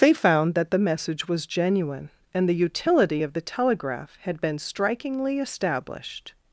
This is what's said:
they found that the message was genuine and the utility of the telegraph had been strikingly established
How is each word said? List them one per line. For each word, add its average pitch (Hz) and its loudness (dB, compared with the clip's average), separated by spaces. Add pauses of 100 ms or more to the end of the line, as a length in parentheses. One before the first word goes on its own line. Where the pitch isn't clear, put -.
they 302 8
found 165 2
that 165 0
the 190 2
message 160 -2
was 170 -4
genuine 170 -2 (240)
and 185 2
the 175 2
utility 175 2
of 147 -4
the 165 -2
telegraph 156 -4
had 170 -6
been 151 -2
strikingly 262 -4
established - -6 (180)